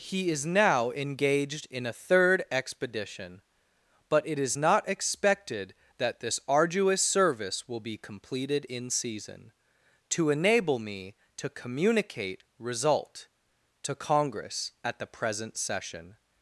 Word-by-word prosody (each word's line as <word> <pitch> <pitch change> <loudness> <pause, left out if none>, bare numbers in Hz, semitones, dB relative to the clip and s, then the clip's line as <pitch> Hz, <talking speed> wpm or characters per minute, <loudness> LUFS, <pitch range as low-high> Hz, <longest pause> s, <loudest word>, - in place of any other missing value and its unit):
He 190 -2 -2
is 155 -1 -2
now 180 - +5
engaged 140 +1 -1
in 125 -1 -7
a 115 - -4
third 185 +5 +5
expedition, 110 -7 -6 0.6
but 150 -1 +3
it 155 -2 -4
is 135 -2 0
not 165 +9 +4
expected 195 - 0 0.2
that - - -2
this - - -1
arduous 190 +6 +4
service 150 - +2
will 120 -2 -8
be 110 -1 -8
completed 135 +8 -5
in 125 0 -8
season 110 -4 -4 0.6
to 165 -3 +2
enable 195 - +4
me 100 -2 -10 0.2
to - - -6
communicate 150 - -1 0.2
result 125 +5 -1 0.5
to 140 - -4
Congress 150 -6 -1
at - - -4
the - - -8
present 110 0 -5
session. 85 +4 -5
140 Hz, 125 wpm, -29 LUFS, 115-170 Hz, 0.6 s, now